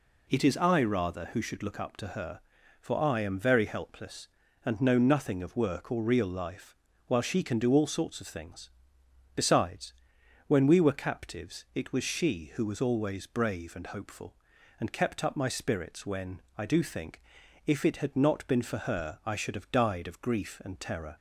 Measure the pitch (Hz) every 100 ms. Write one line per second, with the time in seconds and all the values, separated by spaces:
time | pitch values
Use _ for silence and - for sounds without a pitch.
0 | _ _ _ 131 143 147 175 175 113 98
1 | 87 87 85 120 - - 101 - - -
2 | 104 110 82 - _ _ _ _ - 120
3 | 151 113 101 95 127 123 104 104 80 -
4 | 107 - - _ _ _ - 110 131 123
5 | 127 147 - 92 90 120 107 82 - 117
6 | 110 123 98 92 87 92 - _ _ _
7 | _ 123 - 185 170 113 120 143 147 -
8 | 160 - - 85 80 - - _ _ _
9 | _ _ _ - - 147 90 92 - _
10 | _ _ _ _ _ 139 135 180 151 -
11 | - 120 - 87 82 - - 139 127 131
12 | - - 170 90 78 - 107 101 127 117
13 | 104 98 - - 113 90 85 92 82 104
14 | - - 92 _ _ _ _ _ 113 -
15 | 180 - 156 - 131 - - 101 80 -
16 | 101 95 92 92 _ - 107 160 151 -
17 | 80 - _ - - - - 147 170 -
18 | 143 131 151 - - 123 117 113 - 95
19 | 78 - - 104 - 104 - 127 113 90
20 | 87 - 123 113 92 - 95 92 - 90
21 | 78 71